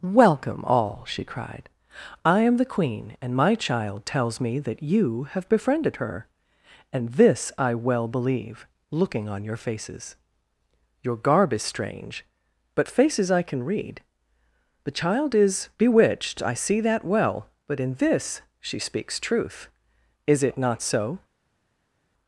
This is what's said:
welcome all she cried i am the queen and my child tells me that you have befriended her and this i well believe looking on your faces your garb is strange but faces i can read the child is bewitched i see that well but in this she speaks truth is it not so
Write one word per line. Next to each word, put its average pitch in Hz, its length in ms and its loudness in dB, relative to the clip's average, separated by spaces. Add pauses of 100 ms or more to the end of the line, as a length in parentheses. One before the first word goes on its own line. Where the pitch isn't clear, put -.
welcome 180 600 4
all 117 400 2
she - 180 -8
cried - 460 -12 (560)
i 175 140 6
am 240 180 4
the 247 80 2
queen 117 560 -4
and 123 140 -4
my 151 180 4
child 107 500 -2
tells 120 380 -2
me 120 160 -2
that 120 240 -6
you 147 520 0
have 185 140 -6
befriended 262 500 0
her 104 300 -8 (640)
and 120 180 -4
this 135 460 4
i 123 200 0
well 117 320 0
believe 120 580 -4 (240)
looking 147 400 -2
on 101 140 -6
your 110 140 -6
faces - 580 -10 (880)
your 120 120 -2
garb 143 380 4
is 107 80 -2
strange - 640 -8 (480)
but 147 140 0
faces 247 420 2
i 180 140 2
can 135 180 -4
read 175 400 -6 (840)
the - 120 -6
child 240 380 -2
is 196 420 2
bewitched 220 640 4
i 117 140 -2
see 208 260 0
that 220 240 -2
well 151 440 0 (180)
but 143 120 -4
in 131 160 -4
this - 460 -2 (180)
she - 200 -8
speaks - 400 -6
truth - 500 -4 (560)
is 143 160 4
it 131 160 0
not 123 240 0
so 123 380 -4 (1080)